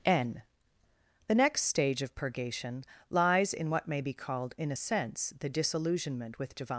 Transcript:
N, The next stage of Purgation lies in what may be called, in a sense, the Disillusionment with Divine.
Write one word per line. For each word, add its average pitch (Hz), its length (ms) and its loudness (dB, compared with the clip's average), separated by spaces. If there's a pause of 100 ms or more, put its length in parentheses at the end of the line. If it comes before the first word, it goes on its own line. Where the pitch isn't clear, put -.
N, 127 380 4 (840)
The 220 80 4
next 269 280 4
stage 139 380 2
of 135 140 -6
Purgation 123 680 -6 (260)
lies 180 440 4
in 160 180 -2
what 160 200 0
may 143 120 0
be 135 120 -2
called, 127 440 -4
in 151 140 -2
a 135 60 -2
sense, 131 680 -4
the 147 80 -4
Disillusionment 156 920 -2
with 135 160 -8
Divine. 135 240 -8